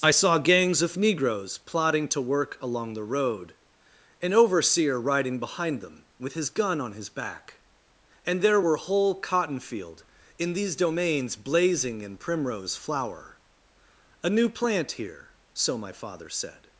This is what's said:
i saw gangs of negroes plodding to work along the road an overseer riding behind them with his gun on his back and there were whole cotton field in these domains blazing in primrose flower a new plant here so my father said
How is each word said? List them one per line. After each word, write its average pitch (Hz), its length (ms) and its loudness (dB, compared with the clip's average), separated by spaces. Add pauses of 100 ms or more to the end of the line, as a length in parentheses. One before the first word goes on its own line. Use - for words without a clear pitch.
i 156 60 8
saw 165 300 6
gangs 180 440 4
of - 140 -2
negroes 135 640 0
plodding 156 520 0
to 143 120 0
work 135 400 -2
along 117 320 -4
the 107 100 -8
road 113 500 -2 (680)
an 180 100 -2
overseer 175 680 4
riding 127 420 0
behind 143 420 -4
them 78 240 -18 (120)
with 131 160 -6
his 160 140 -4
gun 190 320 0
on 117 140 -6
his 104 160 -12
back 101 500 -12 (640)
and 180 140 0
there 208 220 6
were 165 160 4
whole 196 400 2
cotton 170 420 -2
field 90 460 -10 (340)
in 175 160 -2
these 190 220 -4
domains 160 600 0
blazing 135 680 0
in 101 160 -12
primrose 123 600 -4
flower 123 640 -6 (800)
a 175 60 -2
new 226 220 4
plant 220 420 -2
here 85 360 -10 (260)
so - 240 -2
my 98 160 -10
father 87 340 -12
said - 400 -10 (120)